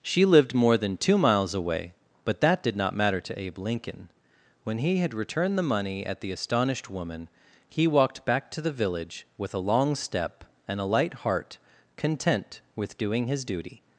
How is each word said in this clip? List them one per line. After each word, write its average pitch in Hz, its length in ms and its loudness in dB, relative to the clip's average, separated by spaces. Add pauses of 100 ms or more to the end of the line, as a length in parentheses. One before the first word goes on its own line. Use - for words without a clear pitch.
She - 240 2
lived 151 280 8
more 117 240 6
than 101 200 -2
two 202 200 2
miles 104 360 4
away, 85 400 -4 (320)
but 110 160 -2
that 170 220 2
did 113 120 -2
not 95 200 -2
matter 101 260 2
to 107 180 -10
Abe 92 180 -8
Lincoln. 95 520 -6 (540)
When 110 160 -4
he 170 180 0
had 170 160 0
returned 170 440 -2
the 185 60 0
money 98 420 -2
at 95 160 -6
the 95 100 -6
astonished 123 580 -2
woman 85 400 -8 (420)
he 160 160 0
walked 143 380 2
back 127 260 0
to 156 100 -10
the 156 100 -2
village 90 540 -4 (120)
with 98 160 -6
a 101 60 -2
long 123 360 2
step - 480 -4 (240)
and 101 140 -4
a 98 40 -2
light 110 280 0
heart, 98 440 -4 (380)
content 151 680 -2 (140)
with 104 220 -6
doing 113 300 -2
his 135 180 -4
duty. 101 400 -8 (160)